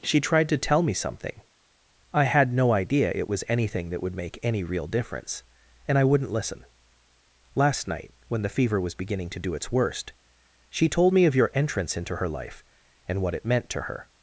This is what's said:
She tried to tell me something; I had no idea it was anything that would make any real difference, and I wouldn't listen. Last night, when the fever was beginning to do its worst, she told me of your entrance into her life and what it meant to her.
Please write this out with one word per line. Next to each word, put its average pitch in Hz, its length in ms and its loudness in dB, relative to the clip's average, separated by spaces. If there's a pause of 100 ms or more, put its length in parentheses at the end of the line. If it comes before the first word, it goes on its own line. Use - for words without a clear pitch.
She - 160 2
tried 160 300 2
to 156 80 2
tell 151 240 2
me 151 140 0
something; - 480 -6 (680)
I 147 120 2
had 135 280 4
no 123 220 4
idea 101 400 2
it - 160 -4
was 101 180 -2
anything 104 440 -2
that 87 100 -4
would 90 140 -4
make 87 260 -8
any 113 220 -2
real 85 240 -4
difference, - 560 -6 (440)
and 139 80 0
I 135 80 6
wouldn't 139 280 2
listen. - 340 -6 (880)
Last 143 340 0
night, 82 240 -6 (160)
when 113 140 -2
the 101 80 -2
fever 107 320 2
was 90 140 -4
beginning 95 340 -6
to - 100 -8
do 90 140 -4
its - 180 -6
worst, 117 420 -2 (580)
she 165 180 2
told 180 240 4
me 185 140 6
of 143 100 4
your 123 180 4
entrance 135 440 -2
into 87 200 -4
her 90 120 -2
life 65 340 -10 (460)
and 92 120 0
what 87 140 0
it - 100 -8
meant 120 260 0
to 65 120 -4
her. - 260 -10 (140)